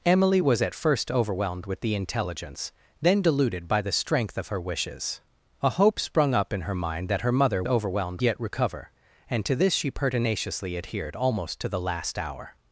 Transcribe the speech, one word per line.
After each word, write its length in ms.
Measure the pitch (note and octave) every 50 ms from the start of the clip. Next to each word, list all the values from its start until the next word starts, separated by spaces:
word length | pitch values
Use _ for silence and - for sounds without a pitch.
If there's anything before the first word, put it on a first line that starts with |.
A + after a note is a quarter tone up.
| _
Emily 360 | F3 F#3 F#3+ F#3+ F#3+ F#3+ F#3+
was 200 | E3+ C#3 B2 G#2
at 120 | A2+ F2+ -
first 380 | - - D#3+ C#3 - - -
overwhelmed 560 | B2+ B2+ A2 G#2 F#2+ F2+ G2+ F2+ F2+ F#2 E2+
with 140 | F#2+ F#2+ -
the 120 | - A2+ G#2+
intelligence; 760 | G2+ F#2+ - - A#2 G2+ F2+ E2+ - - D2+ C#2+ - - - _ _ _ _ _ _
then, 200 | D3 E3+ G3 G3+
deluded 460 | F3 F3 C#3+ C#3 C#3 A#2+ F#2 F2+ E2+
by 140 | E2+ A2 G#2+
the 100 | F#2+ G2
strength 460 | - - - - E3 C3 A2+ G2+ -
of 100 | - F#2
her 120 | - G#2+ F#2+
wishes, 640 | E2+ F2+ E2+ - - E2+ C#2+ - - - - - _ _ _ _ _ _ _ _
a 80 | - C3
hope 300 | - - G3 G#3+ - -
sprung 340 | - - _ E3+ D3 C#3+ B2+
up 180 | G#2+ G2 _
in 100 | A2 F#2+
her 120 | E2 G#2 G2
mind 340 | F2+ F2 E2 D#2+ E2 F#2 F2+
that 120 | G#2 F2+
her 100 | - A#2+
mother 320 | A#2+ C3+ C#3 B2+ G#2 F#2 F2+
overwhelmed 560 | B2+ C3 A2+ G#2 G2 F2+ G2+ F#2 F2+ F2+ F2
yet 160 | B2+ A#2 G#2+ -
recover, 520 | A#2 G2+ - - C3 A2 - C#2+ - - _ _ _ _ _ _ _ -
and 160 | C3 A2+ G#2
to 120 | - C3+
this 180 | B2+ F3+ F#3+ -
she 160 | - - C#3
pertinaciously 880 | - - C#3 C3 B2+ A#2+ A#2 A2+ A2 - - G2+ - - G2+ F#2 F2 F2
adhered 380 | - - - G2+ E2 - E2+
almost 420 | G#2 B2 C3 E3 G2+ E2+ - - _
to 80 | - A#2
the 120 | G2+ F#2
last 380 | F2+ F2+ F2 E2+ - - - -
hour. 360 | E2 D2+ C#2 - - - - _ _ _